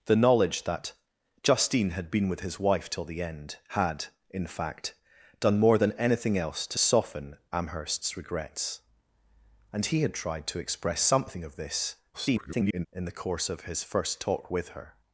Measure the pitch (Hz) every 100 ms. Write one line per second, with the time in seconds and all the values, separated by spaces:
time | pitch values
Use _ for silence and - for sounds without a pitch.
0 | - 107 120 120 90 - - 82 - -
1 | _ _ _ _ - 127 - 131 98 85
2 | 82 107 95 90 95 - 98 92 - -
3 | 82 82 85 78 73 - _ 104 90 73
4 | - _ _ 95 85 - 80 - - -
5 | _ _ - _ 107 104 110 110 104 -
6 | 120 117 117 98 78 - - - - 117
7 | - - 71 71 _ 87 82 80 76 -
8 | - - - 85 76 - - - _ _
9 | _ _ _ _ _ _ _ 104 - 160
10 | 143 - 85 80 - 90 - - 92 85
11 | - 135 - 90 78 - 73 - - -
12 | _ - - 113 - 123 101 90 85 92
13 | 87 - 95 87 - 85 - 80 - 101
14 | 87 - - 90 - 87 - - - _
15 | _